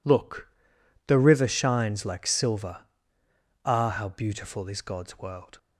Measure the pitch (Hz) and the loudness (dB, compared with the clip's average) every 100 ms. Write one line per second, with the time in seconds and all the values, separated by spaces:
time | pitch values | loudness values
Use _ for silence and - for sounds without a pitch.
0 | 139 127 - - - _ _ _ _ _ | 4 4 2 -16 -16 _ _ _ _ _
1 | - 135 139 147 127 - 135 123 110 104 | 2 6 8 6 4 0 0 0 -2 -4
2 | 101 90 - - 123 104 98 85 _ _ | -6 -6 -4 -2 0 -2 -8 -12 _ _
3 | _ _ _ _ _ _ - 117 117 104 | _ _ _ _ _ _ -2 0 0 -2
4 | 101 - 110 101 - 107 95 98 - 92 | -8 -6 -6 -6 -10 -10 -8 -10 -8 -10
5 | 87 - 95 92 - - _ | -10 -14 -14 -14 -18 -20 _